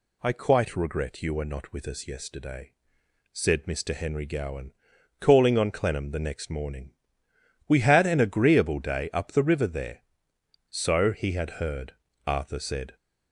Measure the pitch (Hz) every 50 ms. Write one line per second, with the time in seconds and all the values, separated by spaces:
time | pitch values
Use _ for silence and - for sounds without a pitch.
0 | _ _ _ _ - 120 123 - - - 135 123 113 - - 92 85 78 - 78
1 | 69 65 - - - 80 76 76 76 73 71 67 - - - 85 - - 67 -
2 | - - 69 65 - - - 71 67 67 65 64 65 _ _ _ _ _ _ _
3 | _ _ _ _ _ _ _ - - 98 82 78 - - 80 - - - 76 -
4 | 85 78 78 76 76 73 76 73 69 69 69 67 65 69 _ _ _ _ _ _
5 | _ _ _ _ - - 143 131 127 123 123 113 107 104 - - - 90 76 71
6 | 71 71 76 78 78 76 71 - - _ 80 76 73 73 69 67 65 67 _ _
7 | _ _ _ _ _ _ _ _ _ _ _ _ _ - 151 143 107 143 147 165
8 | 190 180 135 131 120 101 - 107 113 147 165 127 85 82 76 71 - - 67 67
9 | 76 - - 87 87 - - 143 139 151 170 143 127 92 80 73 64 60 60 _
10 | _ _ _ _ _ _ _ _ _ _ _ _ _ _ - - - - 82 82
11 | 98 110 101 - - 98 87 90 85 80 - - 85 78 71 67 64 - _ _
12 | _ _ _ _ _ 71 71 69 67 _ 73 69 - - 73 67 65 - - _
13 | _ _ _ _ _ _